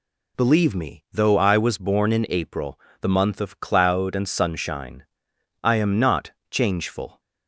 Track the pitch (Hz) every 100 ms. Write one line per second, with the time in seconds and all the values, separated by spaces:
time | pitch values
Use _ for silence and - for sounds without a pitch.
0 | _ _ _ - 123 160 165 95 76 71
1 | _ 101 107 101 98 107 117 110 95 101
2 | 107 113 113 87 80 82 71 - _ _
3 | 95 95 101 95 101 - - 98 90 90
4 | 95 98 98 - 87 80 - 73 65 64
5 | _ _ _ _ _ _ 117 113 104 101
6 | 127 87 - _ _ - 113 90 - -
7 | 64 _ _ _